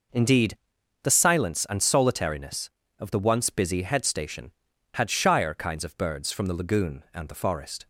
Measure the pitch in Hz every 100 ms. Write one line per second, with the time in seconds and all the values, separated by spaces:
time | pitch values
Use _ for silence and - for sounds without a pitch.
0 | _ 123 117 131 107 - _ _ _ _
1 | 143 - 175 170 95 78 - 101 - 143
2 | 127 - 82 76 69 - - _ _ _
3 | 107 104 101 117 - - 90 90 90 139
4 | - - 76 - 58 _ _ _ _ -
5 | 110 - 190 160 80 - 87 80 82 -
6 | 90 71 71 - 95 85 87 107 87 69
7 | _ 85 78 - 101 82 69 -